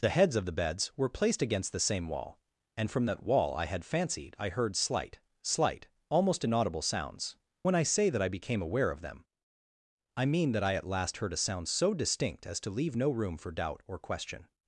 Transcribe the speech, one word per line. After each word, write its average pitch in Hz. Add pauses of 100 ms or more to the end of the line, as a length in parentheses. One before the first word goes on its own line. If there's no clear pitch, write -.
The 110
heads 165
of 98
the 90
beds 85
were 131
placed 214
against 107
the 95
same 90
wall; 71 (360)
and 110
from 123
that 104
wall 98
I 80
had 85
fancied -
I 101
heard 107
slight, - (240)
slight, - (200)
almost 180
inaudible 113
sounds. - (240)
When 185
I 165
say 208
that 113
I 95
became 101
aware 95
of 73
them - (920)
I 127
mean 151
that 104
I 98
at 82
last 92
heard 98
a 80
sound 90
so 196
distinct 131
as 87
to 107
leave 123
no 131
room 107
for 85
doubt 80
or 92
question. - (180)